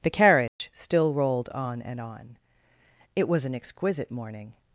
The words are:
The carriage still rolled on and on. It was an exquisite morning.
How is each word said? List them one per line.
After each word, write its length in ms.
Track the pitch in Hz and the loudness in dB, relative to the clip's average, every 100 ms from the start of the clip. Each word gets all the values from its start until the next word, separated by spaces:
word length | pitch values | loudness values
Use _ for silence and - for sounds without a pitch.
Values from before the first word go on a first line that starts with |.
The 60 | 165 | -2
carriage 640 | - 208 151 117 _ - | 6 6 8 2 _ -12
still 420 | - - 175 156 | -6 2 4 4
rolled 340 | 143 139 127 120 | 2 0 0 -4
on 300 | 135 127 120 | -8 -6 -8
and 220 | 117 120 | -8 -10
on. 340 | 113 113 117 117 _ _ _ _ _ _ _ | -10 -14 -18 -20 _ _ _ _ _ _ _
It 140 | - 175 | -2 0
was 160 | 170 131 | 0 -2
an 80 | |
exquisite 580 | 127 - - 190 151 - | -6 -10 -4 -4 -4 -6
morning. 440 | 120 110 107 107 - _ | -8 -10 -12 -16 -20 _